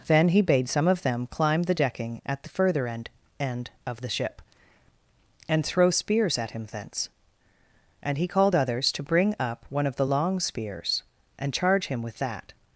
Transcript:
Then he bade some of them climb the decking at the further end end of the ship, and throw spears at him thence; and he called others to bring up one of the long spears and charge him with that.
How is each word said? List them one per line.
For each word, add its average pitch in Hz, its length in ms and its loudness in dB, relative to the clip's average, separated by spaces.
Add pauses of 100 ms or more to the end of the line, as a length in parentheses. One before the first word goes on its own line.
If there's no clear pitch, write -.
Then 160 220 6
he 190 120 6
bade 135 280 2
some - 180 2
of 185 140 2
them 123 260 -2
climb 156 360 0
the 175 120 0
decking 117 500 -2
at - 180 -6
the - 60 -14
further 160 380 0
end 117 220 -8 (300)
end 123 300 -4 (160)
of 120 160 -8
the 123 80 -6
ship, - 320 -6 (1040)
and 156 160 2
throw 180 260 4
spears 208 480 0
at 117 120 -4
him 113 200 -8
thence; - 400 -8 (920)
and 139 160 -2
he 175 100 0
called 196 260 4
others 127 380 2
to - 100 -8
bring 180 380 2
up 117 300 -4
one 143 160 0
of 135 100 -2
the 139 100 2
long 156 360 0
spears 101 600 -6 (360)
and 139 160 -4
charge 185 340 0
him 120 140 -2
with 117 180 -10
that. 117 340 -6 (220)